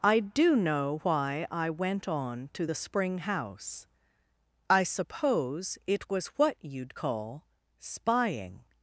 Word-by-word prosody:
I 210 +2 +8
do 285 +10 +5
know 150 - +1
why 150 -2 +1
I 165 -1 -1
went 185 +4 -2
on 135 -5 -4
to 170 - -3
the 160 0 -1
spring 185 +4 -1
house; 165 - -5 0.8
I 190 -1 +7
suppose 180 - -1
it 200 +1 -1
was 190 -3 -3
what 295 -1 +4
you'd 135 -4 -10
call 115 +8 -5 0.3
spying. 210 - -1
170 Hz, 130 wpm, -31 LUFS, 140-200 Hz, 0.8 s, I